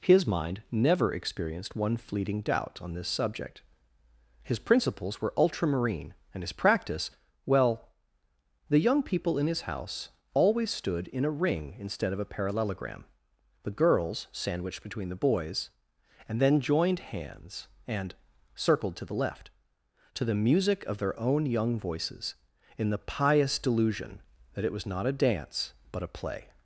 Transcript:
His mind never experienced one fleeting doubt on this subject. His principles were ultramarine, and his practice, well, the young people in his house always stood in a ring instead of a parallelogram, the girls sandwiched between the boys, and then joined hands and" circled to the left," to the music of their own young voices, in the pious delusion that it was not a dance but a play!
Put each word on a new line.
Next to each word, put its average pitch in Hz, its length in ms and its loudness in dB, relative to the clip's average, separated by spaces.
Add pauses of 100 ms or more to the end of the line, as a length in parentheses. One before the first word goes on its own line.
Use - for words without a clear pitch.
His 185 240 8
mind 90 460 -2
never 127 420 4
experienced - 640 -6
one 107 200 2
fleeting 104 460 -2
doubt - 400 -2
on 87 140 -6
this 87 120 -6
subject. - 540 -4 (800)
His 120 140 -2
principles 113 640 0
were - 160 -2
ultramarine, 120 800 0 (180)
and 95 80 -6
his 87 120 -8
practice, - 580 0 (340)
well, 131 440 2 (800)
the 147 120 6
young 247 240 4
people 170 340 0
in 147 80 2
his 160 160 -2
house - 480 -8 (240)
always 214 380 4
stood 87 380 -2
in 131 140 -2
a 151 140 0
ring 92 400 -2
instead 101 360 -4
of 95 60 -4
a 104 60 -2
parallelogram, 98 800 -4 (560)
the 107 100 -6
girls 104 600 2
sandwiched 90 500 -4
between 101 280 -6
the 90 60 -6
boys, 95 540 0 (580)
and 113 140 0
then 139 200 6
joined 170 500 2
hands 85 560 -10 (180)
and" 98 300 -6 (400)
circled 113 400 2
to - 100 -8
the 90 80 -8
left," 110 380 -4 (640)
to 127 100 -2
the 110 100 2
music 180 520 2
of 101 100 -2
their 98 220 -2
own 139 260 2
young 117 340 0
voices, - 540 -6 (420)
in 107 140 0
the 104 80 0
pious 143 640 2
delusion 113 600 0 (340)
that 101 120 -2
it - 80 0
was 101 140 -6
not 95 180 -2
a 131 60 2
dance 120 640 -2 (180)
but 92 100 -6
a 87 60 -4
play! - 400 -8 (180)